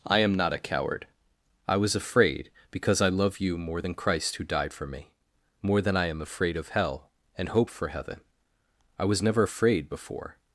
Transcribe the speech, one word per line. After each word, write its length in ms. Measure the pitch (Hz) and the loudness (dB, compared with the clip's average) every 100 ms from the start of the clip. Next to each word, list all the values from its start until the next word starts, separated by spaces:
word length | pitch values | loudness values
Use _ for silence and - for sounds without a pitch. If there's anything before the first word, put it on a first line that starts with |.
I 140 | - 107 | 2 2
am 160 | 107 | 4
not 180 | 95 85 | 2 0
a 40 | 73 | -2
coward; 500 | - 71 67 - - _ _ _ _ _ - | -4 -2 -2 -6 -10 _ _ _ _ _ -2
I 100 | 98 | 0
was 180 | 104 | 2
afraid 540 | 101 - 123 95 67 - _ _ | 0 2 4 4 2 -12 _ _
because 300 | - - 101 | -4 0 4
I 80 | 95 | 4
love 300 | 92 98 - | 4 0 0
you 180 | 95 85 | -2 -2
more 240 | 82 82 | -4 -4
than 140 | 90 | -4
Christ 420 | 85 - 82 - - | -2 0 0 -2 -6
who 80 | |
died 300 | 80 80 71 | -4 -2 -2
for 140 | - 71 | -6 -10
me, 240 | 65 - _ _ _ _ _ | -10 -14 _ _ _ _ _
more 200 | 101 101 | 2 2
than 160 | 98 92 | 2 0
I 100 | 87 | 0
am 140 | 78 | -4
afraid 340 | 76 - 87 82 | -8 -2 -2 -2
of 140 | 78 | -2
hell, 400 | 107 85 67 _ _ _ - | 0 0 -4 _ _ _ -8
and 120 | 90 | 0
hope 200 | 110 117 | 2 2
for 200 | - 80 | -2 -6
heaven. 340 | - - - _ _ _ _ _ _ _ - | -6 -8 -12 _ _ _ _ _ _ _ -4
I 80 | 98 | 0
was 160 | 98 | 2
never 220 | 107 110 | 2 2
afraid 460 | 101 - 113 92 71 | 0 4 4 4 -2
before. 500 | - - - - - _ | -10 -8 -10 -10 -16 _